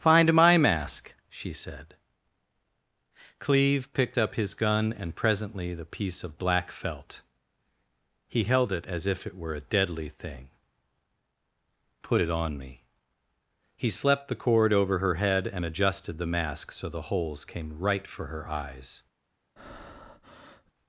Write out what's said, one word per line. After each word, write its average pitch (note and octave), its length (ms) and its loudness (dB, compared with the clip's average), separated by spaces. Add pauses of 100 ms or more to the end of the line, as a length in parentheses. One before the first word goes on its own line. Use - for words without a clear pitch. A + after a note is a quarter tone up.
"Find D#3+ 320 6
my E3+ 240 8
mask," F2 560 2 (160)
she - 240 -8
said. D2+ 420 -12 (1400)
Cleve C#3 560 2
picked B2+ 240 0
up A2+ 160 2
his G#2 220 -2
gun G#2+ 360 2
and F#2 240 -6
presently G2 600 0
the E2 180 -10
piece F#2 300 -4
of D#2+ 160 -12
black F2+ 320 2
felt. - 500 -8 (1040)
He A2 180 0
held B2+ 260 2
it E2+ 160 -4
as E2+ 200 -4
if F#2+ 220 -2
it - 80 -10
were E2 200 -6
a C#2+ 160 -8
deadly F2 360 0
thing. C2+ 440 -12 (1500)
"Put A2+ 200 0
it E2+ 100 0
on E2 300 -2
me." C2 240 -14 (920)
He A#2+ 140 -2
slept C#3 380 0
the A2+ 80 -4
cord A2+ 360 4
over G2 280 2
her F#2 160 2
head F#2+ 320 0
and F2+ 180 -4
adjusted E2+ 540 -2
the E2+ 120 -4
mask E2 420 -4
so - 160 -8
the D#2 200 -8
holes E2 340 -4
came D#2 360 -10
right G2+ 280 -2
for - 200 -12
her D#2 200 -10
eyes. C#2 540 -8 (1900)